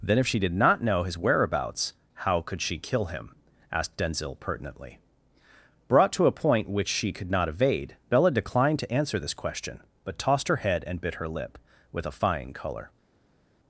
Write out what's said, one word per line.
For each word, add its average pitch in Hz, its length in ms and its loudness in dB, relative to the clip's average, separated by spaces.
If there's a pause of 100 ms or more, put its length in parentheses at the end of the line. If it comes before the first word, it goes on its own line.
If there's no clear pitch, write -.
"Then 113 160 4
if 127 80 2
she 120 120 0
did 92 140 2
not 123 300 4
know 98 200 2
his 90 140 -4
whereabouts, 85 760 0 (220)
how 90 260 0
could 87 200 -8
she 82 180 -4
kill 110 260 -2
him?" 76 300 -10 (360)
asked - 260 -4
Denzil 80 380 -4
pertinently. 65 640 -10 (880)
Brought 170 260 6
to 180 120 4
a 135 60 8
point 113 380 2
which 101 180 0
she - 240 -2
could 90 180 -8
not 90 200 2
evade, 85 480 0 (120)
Bella 160 220 6
declined 127 480 2
to - 140 -4
answer 143 260 0
this 73 140 -4
question, - 480 -6 (220)
but 92 140 -8
tossed 139 300 0
her 160 100 2
head 92 300 0
and 87 140 -4
bit 85 140 -4
her 82 120 -6
lip, 80 320 -6 (320)
with 80 160 -4
a 73 100 -8
fine 71 380 0
colour. - 380 -8 (800)